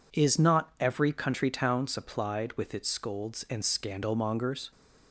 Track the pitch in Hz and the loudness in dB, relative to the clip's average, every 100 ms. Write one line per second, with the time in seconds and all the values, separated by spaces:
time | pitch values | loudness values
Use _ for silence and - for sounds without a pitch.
0 | _ - 147 - 160 160 - _ 127 - | _ 2 4 6 6 6 0 _ 0 4
1 | 147 147 139 127 135 - 127 123 135 - | 2 2 -2 0 0 0 0 0 -2 -6
2 | - - 104 107 113 - 101 101 - - | -6 -4 -2 -2 -4 -4 -6 -6 -6 -6
3 | 117 101 107 113 - 117 107 - 104 95 | -6 -6 -6 -8 -8 -4 -2 -4 -4 -4
4 | 107 110 107 113 123 139 - _ - - | 0 0 0 0 -2 -4 -10 _ -20 -20
5 | _ | _